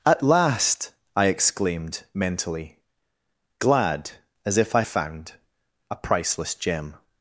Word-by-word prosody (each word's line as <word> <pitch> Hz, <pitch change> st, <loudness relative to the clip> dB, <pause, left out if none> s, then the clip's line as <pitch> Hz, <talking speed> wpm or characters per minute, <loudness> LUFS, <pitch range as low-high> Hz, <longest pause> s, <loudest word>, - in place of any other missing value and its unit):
"At -, -, +4 dB
last!" 150 Hz, -6 st, +3 dB, 0.2 s
I 100 Hz, 0 st, +4 dB
exclaimed, 85 Hz, -3 st, 0 dB
mentally, 85 Hz, -4 st, -4 dB, 0.8 s
glad 75 Hz, -1 st, +1 dB, 0.3 s
as 100 Hz, +1 st, +1 dB
if 115 Hz, 0 st, +2 dB
I 120 Hz, -, +5 dB
found 80 Hz, -6 st, -6 dB, 0.5 s
a -, -, -6 dB
priceless -, -, -1 dB
gem. 75 Hz, -2 st, -5 dB
90 Hz, 110 wpm, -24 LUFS, 80-110 Hz, 0.8 s, I